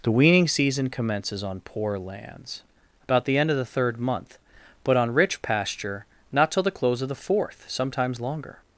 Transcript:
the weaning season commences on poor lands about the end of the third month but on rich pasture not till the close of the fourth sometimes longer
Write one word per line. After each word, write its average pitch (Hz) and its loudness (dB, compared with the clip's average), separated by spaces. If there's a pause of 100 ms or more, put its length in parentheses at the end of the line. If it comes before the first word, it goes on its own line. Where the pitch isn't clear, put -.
the 117 2
weaning 165 6
season 139 0
commences 104 -4
on 95 -6
poor 104 -4
lands 98 -12 (440)
about 127 2
the 135 2
end 156 2
of 143 2
the 131 -2
third 120 -2
month 120 -4 (460)
but 127 4
on 117 2
rich 170 2
pasture 101 -4 (260)
not 147 2
till 190 2
the 190 2
close 123 0
of 131 -4
the 139 -6
fourth - -4
sometimes 127 -2
longer 139 -6 (180)